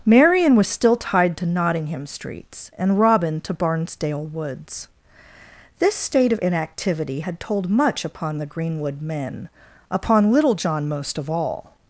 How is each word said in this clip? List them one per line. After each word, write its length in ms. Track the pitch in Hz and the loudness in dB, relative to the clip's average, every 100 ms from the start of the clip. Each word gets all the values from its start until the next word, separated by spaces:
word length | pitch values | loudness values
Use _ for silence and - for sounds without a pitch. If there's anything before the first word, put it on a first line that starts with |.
Marian 500 | - 233 320 370 330 | 6 8 8 6 6
was 120 | 233 196 | 6 4
still 280 | - 233 | 2 2
tied 420 | 233 - 185 180 165 | 2 0 2 2 0
to 80 | |
Nottingham 600 | 170 175 170 170 151 165 143 | -2 0 0 -2 -4 -8 -8
streets 640 | - - - - - - - | -12 -12 -12 -16 -20 -20 -4
and 220 | 190 196 | 0 4
Robin 400 | 220 220 165 156 | 4 4 2 -4
to 120 | - | -6
Barnesdale 720 | 175 165 165 165 - 151 147 | -2 -2 -2 -4 -4 -4 -4
woods. 640 | 156 156 151 131 156 - - _ _ - - - - - - _ | -8 -8 -8 -8 -12 -16 -16 _ _ -20 -20 -20 -20 -20 -20 _
This 160 | 381 | 0
state 380 | - - 269 254 | 0 -2 2 2
of 80 | 220 | 2
inactivity 800 | 180 175 156 - 196 160 143 135 | 0 -2 -4 -4 -4 -2 -4 -6
had 220 | 170 170 | -8 -10
told 300 | - 202 180 | -4 -4 0
much 340 | 220 294 - | 2 2 0
upon 340 | 160 - 160 151 | -8 -6 -6 -6
the 80 | 147 | -6
greenwood 540 | 170 165 160 147 143 | -6 -4 -4 -6 -6
men 480 | 156 151 131 - - _ - - _ | -6 -6 -6 -8 -14 _ -20 -20 _
upon 420 | 185 - 220 208 | -6 2 4 6
Little 220 | 254 302 | 4 2
John 340 | 196 175 156 147 | 0 -2 -2 -4
most 300 | 147 143 - | -4 -6 -8
of 120 | 143 | -4
all. 460 | 165 143 - - _ | -4 -4 -6 -12 _